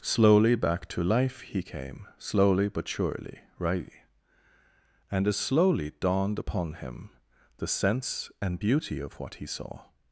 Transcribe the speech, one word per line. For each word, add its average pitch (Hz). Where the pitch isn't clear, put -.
Slowly 110
back 87
to 85
life 120
he -
came; 69
slowly, 98
but -
surely; -
right 87
and 98
as 104
slowly 131
dawned 95
upon 85
him 65
the 85
sense -
and 90
beauty 107
of 71
what -
he 76
saw. -